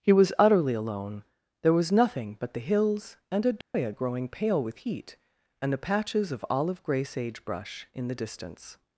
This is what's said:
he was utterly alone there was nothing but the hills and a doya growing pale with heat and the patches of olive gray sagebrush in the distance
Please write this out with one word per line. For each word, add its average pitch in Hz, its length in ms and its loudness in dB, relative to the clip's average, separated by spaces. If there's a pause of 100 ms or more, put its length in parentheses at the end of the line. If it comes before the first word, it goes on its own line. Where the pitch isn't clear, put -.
he 202 120 6
was 190 260 6
utterly 190 340 6
alone 104 500 -4 (380)
there 160 120 4
was 170 180 2
nothing 143 480 2
but - 160 -8
the 120 40 -4
hills 139 580 -2 (120)
and 202 160 -2
a 247 80 2
doya 139 400 -4
growing 127 360 -4
pale 208 320 0
with 113 180 -6
heat - 360 -8 (460)
and 139 100 0
the 135 120 -2
patches 208 480 -2
of 117 180 -6
olive 160 320 -2
gray 135 220 0
sagebrush 113 920 -8
in 123 140 -6
the 123 80 -4
distance - 640 -10 (200)